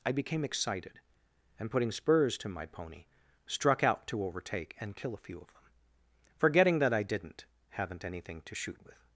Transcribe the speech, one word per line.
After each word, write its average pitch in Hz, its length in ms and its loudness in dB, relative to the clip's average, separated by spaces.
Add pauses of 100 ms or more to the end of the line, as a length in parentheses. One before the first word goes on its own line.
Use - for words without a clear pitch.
I 127 60 0
became 143 320 -2
excited - 560 -6 (600)
and 110 100 -6
putting 120 220 2
spurs 151 480 4
to 107 100 -6
my 80 160 -8
pony, 82 400 -14 (400)
struck - 380 2
out 123 240 2
to 107 160 -2
overtake 90 560 -6
and 104 160 -8
kill 123 180 -8
a 101 40 -10
few 82 220 -14
of 80 80 -18
them, - 160 -20 (760)
forgetting 170 420 6
that 131 140 4
I 107 100 2
didn't 95 420 -6 (240)
haven't 90 340 -4
anything 87 420 -8
to - 100 -14
shoot - 280 -8
with. - 180 -20 (140)